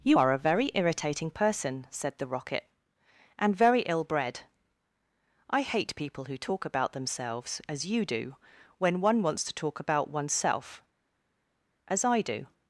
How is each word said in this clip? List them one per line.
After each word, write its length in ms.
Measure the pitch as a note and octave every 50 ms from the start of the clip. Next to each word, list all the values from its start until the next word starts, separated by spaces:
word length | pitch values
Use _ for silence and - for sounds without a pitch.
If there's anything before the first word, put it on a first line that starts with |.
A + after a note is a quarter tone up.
| -
"You 160 | - D#4
are 140 | D#3 C3 C3
a 80 | C3+ C3
very 320 | C#3 D#3 E3 G3+ C4+ C#4+ -
irritating 560 | G3+ F3 E3+ D#3+ - - D3+ D3 - D#3+ D#3+
person," 560 | - - G#3 G#3+ G#3 - - C#3 C3 C3 B2+ -
said 300 | - - - C#3+ - -
the 80 | C#3+
Rocket, 420 | B2+ B2+ B2+ - - C#3 - - _ _ _ _ _ _ _ _ _ _ - - _ _ -
"and 180 | G3+ G#3 G3+
very 240 | F3+ A3+ A#3+ B3 B3
ill 240 | - - E3+ E3 D#3+
bred. 360 | - D#3+ D3 C3 A#2+ A#2+ - - _ _ _ _ _ _ _ _ _ _ _ _ _ _ _ _ _ _ _ _ -
I 140 | - C#4
hate 320 | C4+ - - G#3+ - - -
people 300 | - D3+ C#3+ - - C3
who 120 | B2 C3+
talk 300 | C3 - - F#3+ F#3 -
about 260 | D3 - C3+ C3 -
themselves, 720 | - C#3 C3 B2 - - B2+ A#2+ A2+ A#2+ B2 - - - -
as 200 | - D3+ C#3 C3
you 180 | F3+ A3 A#3 G#3
do, 320 | - A#2+ A2 A#2+ B2+ C#3 _ _ - - - - _ _
when 240 | _ F#3 F3 F3 F3+
one 220 | F#3 G#3+ A#3 A#3
wants 200 | G3 D#3+ - - -
to 100 | - -
talk 260 | - - D3+ - -
about 300 | - - D#3 D3 C#3+ -
oneself, 720 | C#3+ D3+ C#3+ D3 - - - E3 - - - - - - _ _ _ _ _ _ _ _ _ _ _ _ _ _ _ _ _ _ _ _ _
as 160 | - F#3+ F#3+ -
I 180 | B3 A#3+ A3+
do. 240 | - - A2 A2 C#3 - _ _ _